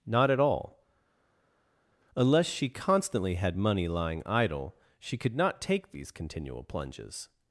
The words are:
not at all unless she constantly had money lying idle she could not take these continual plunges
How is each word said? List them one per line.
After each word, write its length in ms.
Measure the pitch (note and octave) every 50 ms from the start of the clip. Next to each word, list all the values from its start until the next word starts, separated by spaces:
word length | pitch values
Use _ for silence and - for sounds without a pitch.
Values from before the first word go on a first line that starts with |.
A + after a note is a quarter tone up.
| _
not 260 | - A2 A#2+ C3 C3+
at 80 | C3+ B2+
all 440 | C#3+ D3 G2+ C2+ - - - _ _ _ _ _ _ _ _ _ _ _ _ _ _ _ _ _ _ _ _ _ _ _ _ _ _ _ _
unless 280 | C3 B2 C3 D3 E3 F3
she 220 | - - - C#3+
constantly 680 | B2+ - - - - F#3+ G3 F#3+ - - A2 F#2 F#2+ F2+
had 220 | F2 F#2+ F2+ E2+
money 320 | F#2 G2+ G#2+ G2+ F#2+ F2
lying 360 | E2+ E2+ E2+ E2 E2 E2 D#2+ -
idle 480 | - G#2+ A#2 A#2 F#2 D2+ C#2+ C2+ - - _ _ _ _
she 200 | _ - - -
could 180 | A#2+ - B2+ A2+
not 260 | C#3+ F3+ F#3+ - -
take 300 | - - F#3+ G3 - _
these 200 | - C#2+ C#2 -
continual 520 | - - E2 D#2 - E2+ D2 C2+ B1 B1 B1+
plunges 640 | - - E2+ C#2+ C2+ - - G#1+ G#1 - - - _ _ _ _ _